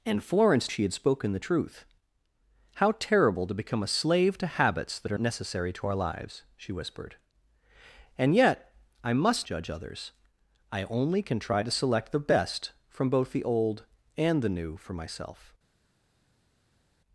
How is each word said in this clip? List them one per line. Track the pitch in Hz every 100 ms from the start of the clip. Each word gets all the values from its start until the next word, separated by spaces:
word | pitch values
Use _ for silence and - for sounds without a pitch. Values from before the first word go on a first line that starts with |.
And | 233 208
Florence | - 180 220 135 -
she | -
had | 101
spoken | - 139 135 107
the | 95 -
truth. | 170 - - - _ _ _ _ _ _ _ _ -
"How | 202
terrible | 214 - 208 131 87 92
to | 101
become | - 117
a | 98
slave | - 156 175 185 190
to | 175
habits | - 127 87 - -
that | -
are | 101
necessary | 117 - - 95 90
to | 90 101
our |
lives!" | 98 87 95 - - _ _
she | -
whispered. | 90 78 - - - _ _ _ _ _ - - - - -
"And | 131
yet, | 196 247 - - _ _ _
I | 120
must | 120 202 240
judge | - 82 82
others. | 78 - - - _ _ _ _ _ _
I | 101
only | 92 117 139 190
can | 202 113
try | - 104
to | 113
select | - 135 113 -
the | 151
best | 147 110 85 - - _ _
from | - 131
both | 131 131
the | -
old | - 117 110 104 - _ _ -
and | 160 160
the | 113
new | 87 82 78
for | -
myself." | 87 80 - - - - _ _ _ _ _ _ _ _ _ _ _ _ _ _ _ _